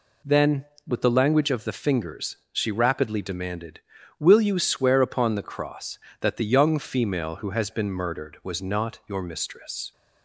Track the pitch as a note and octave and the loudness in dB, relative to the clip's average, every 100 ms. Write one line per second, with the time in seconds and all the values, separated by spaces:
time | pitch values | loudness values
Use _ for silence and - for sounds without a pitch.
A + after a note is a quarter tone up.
0 | _ _ C#3+ D3 D3 C#3+ - _ - B2 | _ _ 2 4 4 2 -4 _ -6 0
1 | B2 B2 C#3 D#3 D3 A#2+ G#2+ - D3+ C3 | 4 4 4 2 2 -2 -4 -4 0 0
2 | F2+ D2 - - _ - A#2 G#2 A#2+ C3 | -2 -8 -10 -10 _ -6 -4 2 0 2
3 | A#2 G#2+ F#2+ F2+ F2+ F2 E2 - _ - | -2 -2 -4 -6 -6 -8 -12 -18 _ -20
4 | - _ D3+ G#3+ G#3 F#3+ - - B2+ C3+ | -20 _ 6 6 6 0 0 2 2 4
5 | C3 - A#2+ G#2+ - - D2 - - - | 2 2 0 0 -4 -8 -10 -8 -12 -14
6 | - - G#2+ - G#2+ B2+ D#3 D#3 - B2+ | -20 -4 -4 -2 2 4 4 0 -2 -2
7 | A2 F2+ D#2+ E2 G2+ G#2+ G#2 - G#2 F#2 | 0 -2 -4 -6 -4 -4 -4 -2 -4 -2
8 | F2+ D#2 D#2 - F#2+ F#2 F#2+ G#2 A2+ - | -4 -6 -10 -12 -10 -8 -4 -2 -4 -8
9 | - G2 F2+ D#2+ - - - - - _ | -8 -6 -6 -8 -10 -12 -10 -10 -10 _
10 | _ _ | _ _